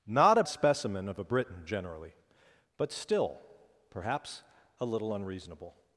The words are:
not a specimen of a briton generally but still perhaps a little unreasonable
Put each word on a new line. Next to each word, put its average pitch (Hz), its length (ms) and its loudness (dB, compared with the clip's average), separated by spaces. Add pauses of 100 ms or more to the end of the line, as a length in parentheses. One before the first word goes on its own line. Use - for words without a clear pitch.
not 160 320 8
a 220 100 6
specimen 101 640 0
of 95 100 -6
a 98 60 -6
briton 117 400 -2
generally 85 500 -8 (600)
but 147 140 -2
still 139 500 -2 (500)
perhaps 110 520 -6 (360)
a 123 60 -2
little 110 300 -2
unreasonable 90 600 -10 (220)